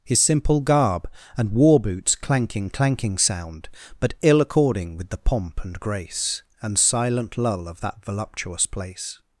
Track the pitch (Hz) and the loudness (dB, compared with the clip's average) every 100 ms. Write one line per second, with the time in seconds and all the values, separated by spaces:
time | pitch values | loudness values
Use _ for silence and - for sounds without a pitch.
0 | - 123 - 156 - 151 135 147 120 87 | 0 2 4 2 2 2 4 4 4 0
1 | - - - - 107 110 156 147 104 92 | -6 -14 -10 -4 0 6 6 6 4 -2
2 | - - - 135 117 107 98 - 139 131 | -2 -4 0 0 0 -4 -6 0 0 0
3 | 110 95 - 90 82 80 - - - - | -2 0 0 -2 -8 -12 -16 -18 -20 -4
4 | 127 - 156 151 139 156 143 98 85 82 | -4 2 4 4 4 2 2 0 -6 -10
5 | 90 - - 120 87 - 95 87 107 101 | -10 0 2 2 -2 -6 -6 -8 -6 -6
6 | 85 - - - _ _ 110 101 - 120 | -8 -6 -6 -6 _ _ -4 2 2 2
7 | 120 120 113 - 120 95 85 85 104 - | 0 0 -4 -2 -2 -2 -8 -8 -8 -8
8 | - 101 110 - - 85 - - 92 92 | -8 -6 -6 -8 -10 -4 -4 -4 -10 -12
9 | - - _ _ | -14 -14 _ _